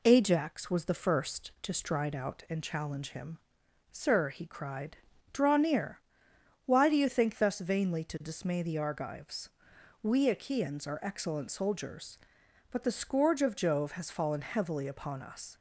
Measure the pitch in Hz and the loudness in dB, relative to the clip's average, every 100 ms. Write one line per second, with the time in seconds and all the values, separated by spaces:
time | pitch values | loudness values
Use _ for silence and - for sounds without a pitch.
0 | 226 247 196 170 151 - - 175 - 175 | 10 8 8 2 2 -10 -4 -2 -2 -2
1 | - 170 165 - - - - 180 - 151 | 2 0 0 -10 -14 -12 -6 -6 -2 -2
2 | 147 143 131 - - 160 - 151 151 139 | -2 -4 -8 -10 -8 -6 -4 -6 -4 -6
3 | 143 131 139 165 _ _ _ _ _ - | -8 -10 -12 -14 _ _ _ _ _ -4
4 | - 214 143 - 165 - 143 135 143 - | 2 4 2 -6 -14 -10 -8 -8 -10 -14
5 | _ _ _ - 277 294 320 262 - - | _ _ _ 2 4 4 4 2 0 -10
6 | _ _ _ _ _ _ - 254 302 294 | _ _ _ _ _ _ 2 4 6 4
7 | 277 - 226 - 208 - 175 196 190 165 | 2 4 2 4 0 2 -2 0 0 -2
8 | 160 160 151 160 180 175 170 156 151 147 | -4 -8 -8 -6 -4 -2 -2 -2 -2 -4
9 | 127 113 - - - _ _ - - _ | -8 -8 -12 -12 -14 _ _ -20 -20 _
10 | 214 254 277 196 - 269 151 143 143 147 | 0 4 4 2 -2 -2 -2 -4 -6 -6
11 | 202 - 180 151 120 - 196 190 - - | -6 -6 -4 -4 -6 -4 -2 -2 -6 -12
12 | - - - _ _ _ _ 247 247 - | -16 -20 -20 _ _ _ _ -4 -4 -4
13 | - 269 302 285 269 202 175 147 147 - | -2 2 4 4 0 0 0 2 -2 -6
14 | 170 - 156 151 - 220 175 151 139 139 | -10 -4 -2 -2 -2 -4 -2 -4 -4 -8
15 | 147 135 - - - - | -8 -8 -10 -14 -16 -16